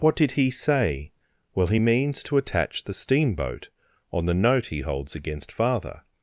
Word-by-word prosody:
"What 155 0 +5
did 150 -5 +3
he 135 0 +2
say?"" 120 - 0 0.4
Well, 90 -1 +2
he 110 +2 +3
means 120 +5 +2
to 145 - 0
attach 135 - 0
the - - -6
steamboat 105 - 0 0.4
on 85 0 -1
the 85 - +1
note 120 +6 +3
he 75 - -5
holds 70 +1 -5
against 75 -1 -7
father." - - -1
115 Hz, 175 wpm, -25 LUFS, -, 0.4 s, What